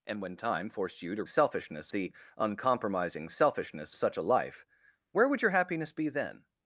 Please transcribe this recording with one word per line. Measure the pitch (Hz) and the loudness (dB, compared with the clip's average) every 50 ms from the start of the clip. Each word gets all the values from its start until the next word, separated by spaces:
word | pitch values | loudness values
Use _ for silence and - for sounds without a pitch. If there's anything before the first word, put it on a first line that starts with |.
| _ | _
And | - 107 104 | -6 -6 -4
when | 98 90 90 | -4 -6 -6
time | 87 - 117 98 80 92 113 | -4 -2 0 0 0 -2 -4
forced | - 107 95 90 - - | -4 -4 -4 -4 -4 -8
you | - 85 98 | -6 -6 -4
to | 107 92 | -4 -4
selfishness | - - 160 147 - - 90 - - 76 76 78 - | 0 4 4 4 4 2 -4 -6 -6 -10 -8 -8 -4
the | - 101 92 85 - - - - _ | -2 -2 -4 -4 -6 -14 -20 -20 _
uncompromising | - 110 107 104 101 - 131 123 117 - 104 98 90 90 85 - 78 76 - | -2 0 0 0 0 2 2 2 2 2 0 0 0 0 -2 -4 -6 -8 -8
selfishness | - - 156 139 - - 78 - - 78 76 - - | 2 4 4 4 4 0 -6 -6 -8 -10 -10 -8 -2
such | - - - - | 0 0 0 0
a | 95 | 0
life | 80 92 127 110 69 65 - - - _ _ _ _ - _ _ _ _ | 2 2 2 2 2 -2 -8 -16 -20 _ _ _ _ -20 _ _ _ _
where | _ 190 240 277 | _ 4 4 4
would | 285 247 | 4 2
your | 240 202 | 2 4
happiness | 180 185 180 185 180 160 156 - | 4 2 2 2 -2 -4 -4 -4
be | - - 156 151 | -4 -2 -2 0
then?" | 139 143 117 73 52 - _ _ _ _ _ | 0 -2 -2 -2 -6 -12 _ _ _ _ _